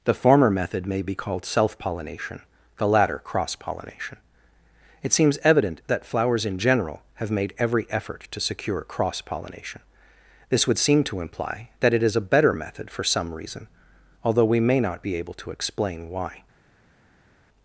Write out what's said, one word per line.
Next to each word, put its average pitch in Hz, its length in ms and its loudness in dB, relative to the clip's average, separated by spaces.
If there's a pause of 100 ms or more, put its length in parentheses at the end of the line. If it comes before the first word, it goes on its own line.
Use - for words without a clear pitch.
The 117 100 2
former 131 340 6
method 92 380 -2
may 95 160 -2
be 95 100 -6
called 92 320 -6
self - 340 0
pollination, 85 640 -8 (380)
the 104 100 0
latter 104 360 4
cross - 320 -2
pollination. - 640 -12 (840)
It - 100 -2
seems 147 320 4
evident 143 440 4
that 123 180 -2
flowers 117 400 0
in 95 140 -4
general 104 420 2 (140)
have 107 160 -6
made 101 260 -2
every 117 320 0
effort - 420 -6
to - 100 -8
secure 95 420 -4
cross - 380 -2
pollination. - 600 -10 (680)
This - 180 2
would 120 120 2
seem 147 260 4
to 95 160 -6
imply - 480 -8 (100)
that 117 160 4
it 113 80 2
is 110 120 2
a 107 160 0
better 139 220 6
method - 380 -8
for - 120 -8
some 85 300 -2
reason, 85 340 -12 (560)
although 117 220 4
we 117 140 4
may 123 200 4
not 92 240 -2
be 95 140 -4
able 85 200 -8
to - 160 -12
explain 85 580 -6
why. 90 320 -8 (1200)